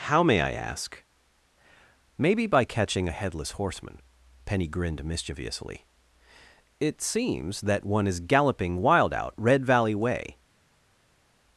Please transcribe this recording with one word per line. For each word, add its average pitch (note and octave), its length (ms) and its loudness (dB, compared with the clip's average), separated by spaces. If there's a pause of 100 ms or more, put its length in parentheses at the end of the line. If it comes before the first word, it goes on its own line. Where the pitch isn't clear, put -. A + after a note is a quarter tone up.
"How D#3 160 4
may A#2+ 180 6
I C2+ 120 0
ask?" - 500 -10 (1120)
"Maybe G#3+ 300 2
by C#3 180 4
catching F#2+ 420 0
a F2 120 -4
Headless E2 420 -8
Horseman," - 400 -6 (460)
Penny F#2 200 0
grinned D#2 380 -4
mischievously. - 840 -8 (920)
"It D3+ 220 -2
seems G2 580 -4
that G2+ 240 0
one G2+ 240 2
is F2 140 -2
galloping G#2 560 2
wild A#2+ 340 4
out A#1+ 240 -4
Red B2+ 300 4
Valley A#2 300 4
way." A2+ 420 -4 (1200)